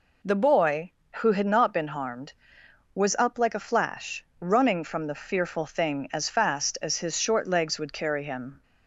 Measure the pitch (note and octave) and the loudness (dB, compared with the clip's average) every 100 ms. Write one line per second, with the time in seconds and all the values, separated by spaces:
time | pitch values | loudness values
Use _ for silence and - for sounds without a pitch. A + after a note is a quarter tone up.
0 | _ _ F#3+ G3+ C4 C4+ D#3+ D3 F3 _ | _ _ -2 2 6 6 4 0 -6 _
1 | _ - A3+ G3+ G3+ G#3+ A#3 F#3 D3+ D3 | _ 0 2 2 2 4 4 2 -4 -6
2 | C3 A#2+ C#3 _ _ - - _ _ F#3+ | -6 -8 -14 _ _ -20 -20 _ _ -2
3 | G3+ - A#3+ A#3 A3+ G#3+ - A3+ D#3+ - | 0 2 0 2 0 0 0 0 0 -4
4 | - - _ _ F3 A3 C4 F3 D#3 E3 | -10 -12 _ _ 2 4 4 2 -4 -6
5 | D#3 C#3+ - F#3+ F3 - D3+ - D#3+ C#3+ | -4 -8 -4 -2 -2 -4 -4 -2 -2 -2
6 | C3 D3+ - - G3 C#3+ - - D#3+ - | -4 -4 -2 0 2 0 -4 -4 -6 -4
7 | E3+ - - A3 F#3+ F3+ D#3+ - D3+ - | -4 -2 0 0 2 0 0 -4 -6 -4
8 | D#3+ D3 C#3+ B2+ B2+ C#3 _ _ | -4 -4 -4 -8 -8 -14 _ _